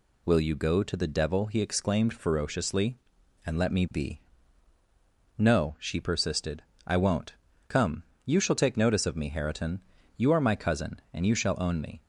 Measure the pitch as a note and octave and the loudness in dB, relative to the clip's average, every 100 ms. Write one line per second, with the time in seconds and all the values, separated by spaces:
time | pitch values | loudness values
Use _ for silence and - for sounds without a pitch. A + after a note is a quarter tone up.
0 | _ _ - E2 D#2 C#2+ D#2 F2 G#2 F#2 | _ _ 2 2 4 0 2 2 0 -2
1 | E2+ D2 D#2 F#2+ A2 A2 G#2 - - G#2 | -2 0 0 0 0 -2 -2 -2 0 2
2 | A2+ - F2+ D#2 D2 F2 - F#2+ A2 B2+ | 2 0 0 0 -2 -4 -2 0 0 -4
3 | _ _ _ _ - D#2+ F2+ F#2 F2+ D#2+ | _ _ _ _ -4 0 0 2 0 0
4 | C#2+ E2+ _ _ _ _ _ _ _ _ | -4 -8 _ _ _ _ _ _ _ _
5 | _ _ _ - A2 A2+ D2+ - - E2+ | _ _ _ 2 4 4 2 -6 -6 -4
6 | F2 D#2+ - D2+ D#2+ D2+ _ _ - F2+ | -2 -2 -2 -4 -6 -10 _ _ -2 2
7 | F#2+ E2+ - - _ _ _ C3+ G2+ E2+ | 2 0 -4 -20 _ _ _ 0 2 -2
8 | - _ - F3 - D3+ C3+ A#2 A2+ G#2 | -12 _ 0 0 2 0 0 2 2 2
9 | - D#2 D2 D2+ D2+ D2+ D#2+ F2+ _ - | 0 -4 -6 -4 -4 -4 -6 -6 _ -20
10 | _ - B2 E3 B2+ G2+ - D2+ D#2 - | _ -2 2 2 2 0 -2 -2 -4 -10
11 | _ E2 F#2+ A2+ G2 - F2+ E2+ C#2+ - | _ -2 0 2 0 0 0 -2 -6 -12